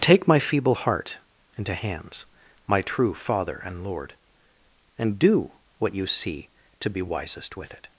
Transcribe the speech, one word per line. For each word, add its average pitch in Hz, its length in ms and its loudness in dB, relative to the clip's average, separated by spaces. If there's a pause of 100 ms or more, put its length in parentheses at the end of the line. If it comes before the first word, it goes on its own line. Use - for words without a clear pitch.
Take 190 260 8
my 156 120 6
feeble 131 340 2
heart - 460 0 (400)
into 101 160 -4
hands, 92 500 -8 (420)
my 98 140 4
true 104 340 0
Father 92 520 -2
and 90 180 -10
Lord, 85 300 -8 (840)
and 107 200 -2
do 170 340 4 (260)
what 101 160 0
you 98 120 -2
see 76 420 -4 (320)
to 104 100 -2
be 92 120 -4
wisest 82 560 -6
with 85 160 -14
it. - 140 -20 (120)